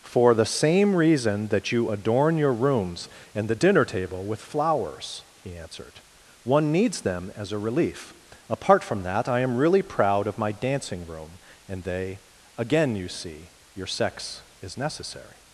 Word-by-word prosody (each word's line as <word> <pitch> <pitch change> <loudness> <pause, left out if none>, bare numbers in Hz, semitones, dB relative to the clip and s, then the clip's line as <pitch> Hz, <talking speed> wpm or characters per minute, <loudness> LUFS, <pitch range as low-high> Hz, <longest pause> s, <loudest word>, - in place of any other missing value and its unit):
"For 120 -1 +5
the 110 -1 +3
same 185 - +3
reason 125 - +3
that 100 - -1
you 115 -2 0
adorn 125 +10 +2
your 145 -3 +3
rooms 115 -9 -1 0.3
and 105 +1 -4
the 115 - 0
dinner 175 - +5
table 95 0 -6
with 110 +2 -7
flowers," 150 0 -3 0.2
he 90 -2 -14
answered. 80 0 -16 0.4
"One 150 +5 +3
needs 195 +6 +1
them 90 +1 -5
as 105 -1 -10
a 105 - -5
relief. 110 +3 -3 0.4
Apart 195 -1 +4
from 100 - -5
that, 105 +8 -2
I 125 -2 +1
am 125 -1 -1
really 170 +8 +5
proud 100 - 0
of 105 - -5
my 105 -2 -2
dancing 105 -5 -5
room, 80 +2 -15 0.3
and 95 -2 -10
they 95 +1 -6 0.4
again, 135 +1 +1
you 90 -2 -7
see, 85 -2 -11 0.2
your - - -11
sex - - -4 0.2
is - - -13
necessary." - - -8
110 Hz, 165 wpm, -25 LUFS, 95-145 Hz, 0.4 s, For